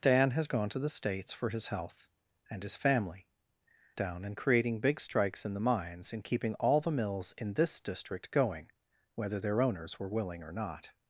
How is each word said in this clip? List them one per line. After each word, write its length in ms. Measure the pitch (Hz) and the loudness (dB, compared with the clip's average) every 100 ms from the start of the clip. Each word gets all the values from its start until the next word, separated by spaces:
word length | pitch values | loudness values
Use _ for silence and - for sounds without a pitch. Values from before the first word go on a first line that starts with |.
Dan 300 | 139 127 135 | 6 6 4
has 160 | 135 151 | 2 0
gone 200 | 120 104 | 0 0
to 100 | 135 | -2
the 100 | 147 | -2
States 420 | - 107 95 - | 0 -2 -2 -4
for 180 | - 113 | -4 -2
his 180 | 113 - | 0 0
health, 400 | 95 82 - - _ _ _ _ | 0 -6 -12 -20 _ _ _ _
and 140 | 101 | -6
his 120 | 98 | -4
family. 520 | - 139 131 95 90 _ _ _ _ _ _ _ | 2 4 4 2 -8 _ _ _ _ _ _ _
Down 300 | - 95 87 | -4 -4 -2
in 140 | 101 104 | -6 -2
creating 420 | - 120 117 110 | 4 4 4 0
big 220 | 127 151 | 0 0
strikes 440 | - 117 101 - | 0 2 2 0
in 80 | 104 | -4
the 60 | 101 | 0
mines 540 | 117 113 85 87 92 | 2 0 -2 -8 -6
and 100 | 110 | -6
keeping 320 | - 120 113 | -2 0 0
all 240 | - 120 151 | 0 4 4
the 140 | 165 | 2
mills 420 | 143 107 98 90 - | 0 0 -2 -6 -6
in 180 | 104 | -2
this 260 | 101 165 - | 2 2 0
district 500 | - 92 - 95 - | -4 -6 -6 -8 -2
going, 400 | 147 120 80 80 _ _ _ _ | 2 2 -2 -12 _ _ _ _
whether 260 | - 104 101 | -6 -2 -2
their 200 | 104 107 | 0 2
owners 380 | 127 90 82 - | 2 0 -6 -8
were 80 | 95 | -4
willing 380 | 110 95 85 | -2 -2 -6
or 80 | 80 | -8
not. 380 | 92 101 76 - _ | -6 -6 -8 -14 _